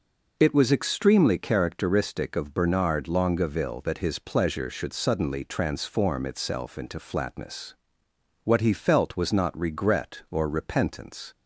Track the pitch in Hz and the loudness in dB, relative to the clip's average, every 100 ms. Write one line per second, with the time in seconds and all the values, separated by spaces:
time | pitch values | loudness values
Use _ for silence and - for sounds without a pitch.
0 | _ _ _ _ 156 143 123 135 - - | _ _ _ _ 4 6 4 2 0 2
1 | 202 214 139 87 - 107 87 - 92 101 | 6 6 6 4 0 2 2 0 2 2
2 | - - 69 85 73 73 87 92 87 78 | 0 -6 -4 -4 -4 0 0 2 0 -2
3 | 69 87 92 87 85 76 67 58 80 78 | -2 0 2 0 0 -2 -4 -4 -6 -4
4 | 85 71 - 127 87 - 64 - 71 - | -4 -4 -4 0 0 -2 -8 -6 -8 -4
5 | - 95 78 69 - - 82 73 - - | -2 0 -2 -4 -6 -4 -4 -4 -4 -2
6 | 98 67 65 - - 65 62 - 62 78 | 0 -2 -6 -6 -6 -6 -8 -10 -10 -12
7 | - 82 64 67 - - - _ _ _ | -6 -4 -4 -8 -14 -14 -16 _ _ _
8 | _ _ _ _ - 113 113 98 - 151 | _ _ _ _ 0 2 2 2 4 4
9 | 85 - 87 101 87 73 85 78 101 90 | 2 -2 0 2 0 0 -4 0 2 2
10 | - - _ 85 78 76 - - 123 - | -2 -18 _ -2 0 -2 -2 -2 -2 -4
11 | - - - _ | -16 -16 -18 _